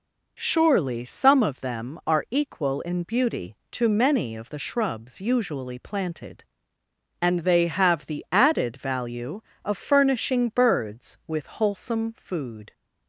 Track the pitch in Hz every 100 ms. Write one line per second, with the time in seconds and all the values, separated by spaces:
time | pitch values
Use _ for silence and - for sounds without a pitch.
0 | _ _ _ - - 330 320 240 135 117
1 | 123 - 269 277 185 127 131 117 120 160
2 | - 156 - 269 294 - 139 139 170 175
3 | 170 233 247 123 90 - _ - 226 208
4 | 262 269 120 110 113 147 - 240 202 113
5 | 113 - 202 247 202 139 127 123 - 202
6 | 185 170 95 98 _ _ _ _ _ _
7 | _ _ 180 175 170 175 170 156 185 165
8 | - 147 - 185 269 262 123 117 135 131
9 | 120 120 123 202 _ _ - 202 - 277
10 | 269 262 - 254 240 - 247 160 107 110
11 | - - - 156 - - 208 196 - 226
12 | 226 - - 175 131 110 104 _ _ _